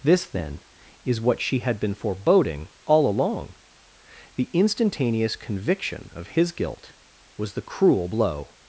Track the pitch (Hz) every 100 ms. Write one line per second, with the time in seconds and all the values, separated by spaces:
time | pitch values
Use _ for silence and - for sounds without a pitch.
0 | 139 180 - 92 76 71 - - - -
1 | - 117 117 117 - 127 123 107 107 98
2 | 110 95 160 196 113 73 - - - 156
3 | 131 101 170 233 78 - _ _ _ _
4 | - - - - 123 165 208 - 220 -
5 | 123 113 113 - - 101 104 120 - -
6 | - 82 87 - 175 - 82 57 - -
7 | _ _ - - 104 - - - 190 110
8 | 90 107 101 73 73 _